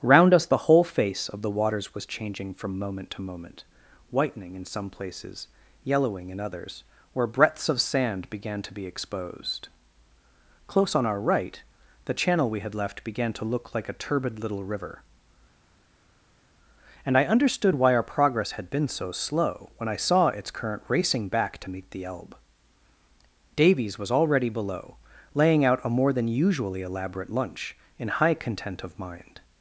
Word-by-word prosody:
Round 170 +9 +10
us 170 -2 +7
the - - +2
whole 165 +2 +9
face 105 - -1
of 100 0 -10
the 105 - -1
waters 105 -1 -1
was 105 - -8
changing 100 -3 -7
from 95 -2 -6
moment 100 -1 -7
to - - -8
moment, 90 -3 -11 0.4
whitening 90 0 -2
in 95 -1 -11
some 100 0 -7
places, 95 -1 -10 0.4
yellowing 120 -10 0
in 95 - -9
others, 100 -4 -8 0.3
where 125 -2 +1
breadths 155 +8 +4
of 145 -6 +1
sand 120 -8 +1
began 105 -1 -7
to - - -11
be 95 -1 -8
exposed. 90 0 -6 1.0
Close 195 -1 +2
on 125 - +3
our 105 -2 -1
right - - 0 0.4
the - - -3
channel 170 -8 +3
we 110 -2 -4
had 105 0 -8
left 100 -1 -5
began 115 +1 -3
to 110 - -7
look 120 +1 -4
like 110 -3 -3
a - - -5
turbid 125 -6 -3
little 105 -3 -5
river; 100 -1 -8 2.0
and 130 - +1
I 130 +2 +7
understood 220 - +4
why 130 -2 +5
our 115 -2 +3
progress 125 -8 +1
had 90 - -10
been 145 0 0
so 90 -6 -5
slow 160 - -2
when 115 -1 -5
I 105 - -3
saw 180 -3 +5
its 105 -2 -7
current 105 -3 -6
racing 135 - +1
back - - -1
to - - -12
meet 95 0 -11
the 95 -1 -9
Elbe. 90 -6 -12 1.2
Davies 135 - +4
was 100 +4 -5
already 135 -3 +4
below, 105 -5 -6 0.4
laying 150 -1 +5
out 125 0 +3
a - - 0
more 130 +3 +3
than 120 -2 0
usually 125 - 0
elaborate 95 0 -7
lunch, - - -4 0.2
in - - -5
high - - +3
content - - -7
of - - -12
mind. 90 -2 -13
110 Hz, 170 wpm, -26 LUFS, 95-135 Hz, 2.0 s, Round